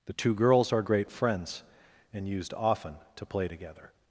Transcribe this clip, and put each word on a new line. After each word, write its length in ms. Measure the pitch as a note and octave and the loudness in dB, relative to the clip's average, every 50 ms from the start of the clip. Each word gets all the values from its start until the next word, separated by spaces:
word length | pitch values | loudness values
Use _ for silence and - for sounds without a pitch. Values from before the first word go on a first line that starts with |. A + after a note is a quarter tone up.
| _ | _
The 80 | - - | -10 -8
two 200 | - - A#2+ A2 | 0 0 0 2
girls 400 | G2+ A#2 B2+ C3 B2 A#2+ - B2 | 4 6 6 6 6 6 4 0
are 80 | A2+ | 0
great 300 | G2+ - G#2+ G2+ G2+ - | 2 2 2 2 2 -2
friends 520 | - - B2+ A#2+ G#2+ F2+ F2 E2 - - - - _ _ - - _ _ _ _ - | -4 0 0 0 0 -2 -4 -8 -12 -14 -16 -20 _ _ -20 -20 _ _ _ _ -12
and 140 | G#2 G2 | -8 -6
used 260 | G2 G2 F#2+ F2 - - | -4 -4 -4 -6 -6 -6
often 420 | - A2+ A2 G#2+ - - D#2 D2+ D#2 - _ _ | -2 0 0 0 0 -2 -14 -14 -14 -20 _ _
to 100 | - G2+ | -16 -12
play 220 | - - G2 F#2 | -6 -4 -2 -2
together. 440 | E2+ E2+ E2 F2+ D#2+ D#2 - - - _ _ _ _ | -2 -6 -10 -14 -16 -16 -18 -20 -20 _ _ _ _